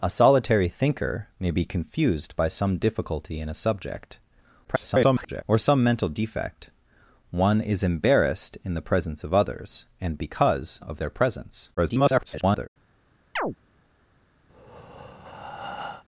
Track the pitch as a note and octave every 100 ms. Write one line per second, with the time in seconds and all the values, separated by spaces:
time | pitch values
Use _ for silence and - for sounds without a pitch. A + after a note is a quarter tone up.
0 | F#2 - B2 C#3 - G#2+ F2+ - C#3 -
1 | B1 B1 - _ F2+ D#2+ E2+ F2+ D#2+ -
2 | D3 D#2+ - - E2 - G2 F2+ A2 -
3 | - D#2 - D#2+ D#2 D#2 A2+ G#2 - G1+
4 | - - _ _ _ _ - - - -
5 | C3+ B2+ - - - A2 - C#3 A#2+ A#2+
6 | F#2 D2+ A2 - - _ - _ _ _
7 | _ _ _ F2 G2 G#2+ - G2+ F#2 E2
8 | A2 C3+ D2 - - - F#2+ E2 - F#2
9 | D#2+ D2+ D#2 F#2 G2+ - - - - _
10 | F#2 D2+ D2 - C#3+ C#2+ C#2+ - - D2+
11 | D2 - B2+ - - - - - E2+ A#2+
12 | C#3+ - - - F#2 G#2 - _ _ _
13 | _ _ _ - A#4+ - _ _ _ _
14 | _ _ _ _ _ - - - - -
15 | - - - - - - - - - G1+
16 | _